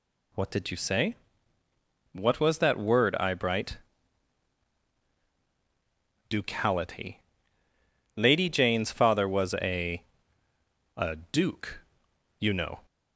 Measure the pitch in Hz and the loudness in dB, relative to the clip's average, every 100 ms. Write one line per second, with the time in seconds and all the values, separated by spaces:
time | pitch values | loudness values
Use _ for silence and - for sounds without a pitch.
0 | _ _ _ - 95 101 - 90 - 98 | _ _ _ -6 -4 -4 -6 -8 -2 0
1 | 185 - _ _ _ _ _ _ _ _ | 0 -4 _ _ _ _ _ _ _ _
2 | _ - 107 - 156 156 156 - 104 120 | _ -2 0 2 0 2 0 0 2 2
3 | 107 92 95 92 92 95 117 - _ _ | 2 0 -2 -2 -2 -2 -4 -12 _ _
4 | _ _ _ _ _ _ _ _ _ _ | _ _ _ _ _ _ _ _ _ _
5 | _ _ _ _ _ _ _ _ _ _ | _ _ _ _ _ _ _ _ _ _
6 | _ _ _ 107 - - 107 92 80 - | _ _ _ -4 -4 -2 0 0 -4 -10
7 | - - _ _ _ _ _ _ _ _ | -14 -14 _ _ _ _ _ _ _ _
8 | _ - 117 151 185 151 123 113 110 - | _ 2 4 4 2 4 4 4 -2 2
9 | 117 104 98 98 92 - 92 90 87 85 | 4 4 2 2 0 -2 -2 -2 -4 -6
10 | _ _ _ _ _ _ _ _ _ - | _ _ _ _ _ _ _ _ _ -6
11 | 82 80 82 147 180 - - - _ _ | -6 -6 -4 0 0 -4 -14 -14 _ _
12 | _ _ _ _ 104 92 82 - - _ | _ _ _ _ -2 -2 -4 -8 -18 _
13 | _ | _